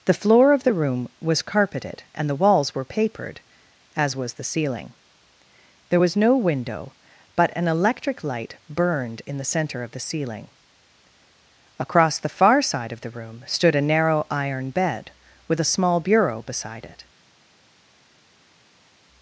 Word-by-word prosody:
The 185 - +5
floor 230 - +6
of 280 -3 +3
the 255 - +3
room 130 - -2
was 160 -2 +1
carpeted, 205 -2 -2
and 150 -1 -3
the 140 - -2
walls 185 -4 +4
were 135 - -5
papered, 220 - -4 0.5
as 145 -4 0
was 125 -3 -6
the - - -13
ceiling. 140 -9 -4 1.0
There 175 - +4
was 175 0 +3
no 230 +6 +5
window, 130 - -3 0.4
but 170 -1 +3
an 170 0 -2
electric 215 - -1
light 120 -6 -7
burned 150 -9 -2
in 140 - -8
the 135 -1 -4
center 150 -7 -3
of 115 - -12
the 130 - -11
ceiling. 125 -5 -6 1.3
Across 160 -4 +3
the 150 - -4
far 215 - +5
side 120 - -3
of 115 - -15
the 120 - -9
room 115 +1 -14
stood 170 -4 +3
a 140 - +3
narrow 155 +1 +2
iron 135 -2 -4
bed, 185 +4 -3 0.4
with 165 0 0
a 165 - +3
small 180 -2 +2
bureau 180 - +2
beside - - -8
it. - - -19
155 Hz, 155 wpm, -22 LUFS, 130-185 Hz, 1.3 s, floor